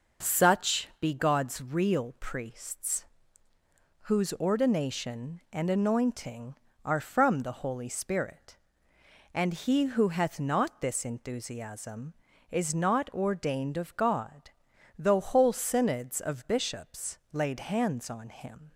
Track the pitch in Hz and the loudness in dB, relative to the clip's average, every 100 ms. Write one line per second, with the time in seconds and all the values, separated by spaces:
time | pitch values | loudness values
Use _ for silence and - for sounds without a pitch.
0 | _ _ - - 180 202 - - - - | _ _ -2 6 6 6 0 -4 -6 -4
1 | 160 135 156 143 131 - 127 156 196 170 | -2 2 2 2 0 -8 -4 0 2 2
2 | 120 - - 131 113 - - - - - | -2 -10 -8 -8 -10 -12 -14 -8 -4 -4
3 | - _ _ _ _ _ _ _ _ _ | -6 _ _ _ _ _ _ _ _ _
4 | - 208 196 - 175 214 262 185 139 - | 0 2 2 0 0 2 4 2 0 -4
5 | 127 117 127 170 _ - 170 196 208 226 | -8 -8 -8 -10 _ -4 0 2 2 2
6 | 247 - 127 117 120 - _ _ 135 151 | 2 -2 -12 -12 -14 -16 _ _ -2 -2
7 | - - 269 156 123 123 139 127 123 - | 0 4 4 4 -2 -4 -6 -4 -6 -8
8 | - 190 135 - - - _ _ _ _ | -2 -2 -2 -8 -20 -20 _ _ _ _
9 | - - _ 160 180 170 - 277 269 233 | -20 -20 _ -2 -2 -2 2 2 2 2
10 | 202 165 170 - 139 156 262 _ 135 - | 2 2 0 0 0 2 0 _ -4 -4
11 | 123 120 - 123 - 120 110 104 - 107 | -6 -8 -8 -8 -8 -10 -10 -10 -10 -10
12 | 143 - _ _ _ 170 160 165 180 240 | -12 -14 _ _ _ -2 0 0 2 2
13 | 285 - 196 190 151 135 139 151 175 - | 0 -2 -2 0 -2 0 -2 -4 -6 0
14 | 226 170 110 143 - _ _ _ - - | 0 0 -4 -14 -20 _ _ _ -20 0
15 | 170 196 - 262 254 226 - 240 240 123 | 4 4 4 6 6 4 0 2 2 0
16 | 127 - - 135 - 247 - 101 - - | -4 -6 -4 -6 -2 0 0 -8 -12 -10
17 | - - _ 151 147 127 - 214 233 127 | -10 -10 _ -2 -2 -2 -2 0 0 0
18 | - 113 110 - 123 110 151 | -6 -12 -12 -14 -16 -16 -20